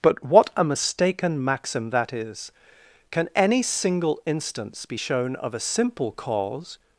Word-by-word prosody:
But 160 - +4
what 215 +6 +8
a 180 - +4
mistaken 175 +1 0
maxim 130 -3 -2
that 120 0 0
is! 110 -3 -8 0.6
Can 165 +1 -1
any 205 +6 +5
single 180 -9 0
instance 150 -8 -5
be 120 - -9
shown 125 +3 -2
of 120 - -7
a - - -5
simple 230 - -1
cause 110 - -5
150 Hz, 145 wpm, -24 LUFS, 120-180 Hz, 0.6 s, what